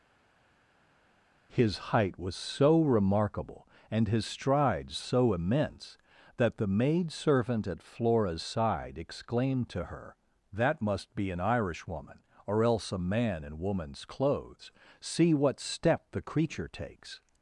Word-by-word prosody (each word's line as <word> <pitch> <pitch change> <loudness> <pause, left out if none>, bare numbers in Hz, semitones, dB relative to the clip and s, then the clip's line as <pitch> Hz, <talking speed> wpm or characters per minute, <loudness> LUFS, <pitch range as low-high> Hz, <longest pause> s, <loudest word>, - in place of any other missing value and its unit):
His 110 -8 +3
height - - +2
was - - -7
so 155 +4 +4
remarkable, 105 -7 +1 0.2
and 110 +1 +2
his 105 0 0
strides 135 - +1
so 125 -3 +2
immense, 100 - -2 0.4
that - - +1
the 110 - -1
maid 150 - +2
servant 125 -9 +1
at - - -7
Flora's 110 -8 0
side 115 +3 -2
exclaimed 125 0 -3
to - - -5
her: - - -15 0.4
"That 125 - +1
must 100 -3 -3
be 100 -2 -3
an 90 0 -5
Irishwoman, 105 -6 -3 0.2
or 105 +3 +2
else 115 -3 +1
a 100 - -3
man 95 -3 -1
in 75 +2 -12
woman's 85 -8 -5
clothes; - - -3 0.3
see 165 0 +3
what 140 -4 +3
step - - 0
the - - -4
creature 155 0 -3
takes!" 390 -2 -13
115 Hz, 130 wpm, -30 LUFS, 100-135 Hz, 0.4 s, so